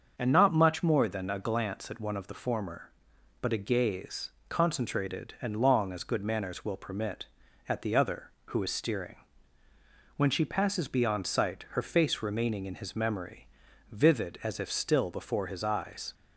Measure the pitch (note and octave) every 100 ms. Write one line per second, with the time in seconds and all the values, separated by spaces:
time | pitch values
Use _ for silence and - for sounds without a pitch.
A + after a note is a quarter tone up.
0 | _ - B2+ D#3 G3 D#3 D#3+ D#3 E3+ D3+
1 | A2 F#2+ F#2 G2 G#2+ A2+ A2 - - G#2+
2 | G#2+ G2+ F#2+ - - A2+ F#2+ E2+ - _
3 | _ _ _ _ A#2+ A2 G2 B2 A#2+ F#2
4 | - - - _ _ - E3+ - A#2 G#2+
5 | F#2+ F#2+ G2 - A#2+ G#2+ C3 A#2+ G2 F2
6 | - A2 G#2 A2 F#2+ F2 G#2+ F#2+ - G2
7 | A2 - - _ - _ - A2 A2 A#2
8 | A#2 F2 - _ - A2+ F2+ - - G#2
9 | F2 - _ _ _ _ _ - _ -
10 | _ - C#3+ - D#3 - G3 - C#3+ B2+
11 | A#2 G#2 F#2+ - G2+ - - - - E3+
12 | D#3+ - G#2+ G#2+ A#2 G#2 F#2+ F2 G2 A2
13 | A2+ G2+ F2 - - _ - - - G#2
14 | D3+ B2 F2+ - A2+ G#2 F#2+ - - D3
15 | F#2+ F#2 - A2 F2+ F2+ G#2+ G#2 F2 -
16 | - - _